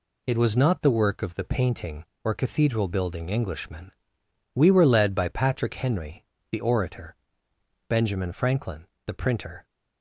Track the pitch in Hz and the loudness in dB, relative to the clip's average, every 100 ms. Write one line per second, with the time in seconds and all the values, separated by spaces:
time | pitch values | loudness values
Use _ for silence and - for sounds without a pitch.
0 | _ _ - 117 117 107 147 180 147 113 | _ _ -4 0 2 4 2 4 2 4
1 | 104 - 92 - - - 123 117 85 78 | 2 0 -6 -6 -4 0 0 -2 -6 -8
2 | - _ 113 107 123 - 151 110 95 95 | -14 _ -4 -2 -2 2 0 2 -2 0
3 | 92 85 82 110 104 78 - 80 92 _ | -2 -4 -4 -2 -2 -4 -8 -14 -16 _
4 | _ _ _ _ _ 120 165 185 156 113 | _ _ _ _ _ 2 4 6 6 4
5 | 104 95 90 - 135 131 117 - 131 101 | 2 0 -2 0 -2 0 -6 -4 -2 -2
6 | 76 - _ _ _ 107 113 120 87 - | -6 -14 _ _ _ -4 0 0 0 -6
7 | 85 _ _ _ _ _ _ _ _ 113 | -18 _ _ _ _ _ _ _ _ 0
8 | 113 98 90 - 127 131 - 78 - _ | 2 0 -4 -2 -2 -2 -4 -10 -14 _
9 | - - 131 120 - - _ _ _ _ | -12 -4 -2 -2 -6 -14 _ _ _ _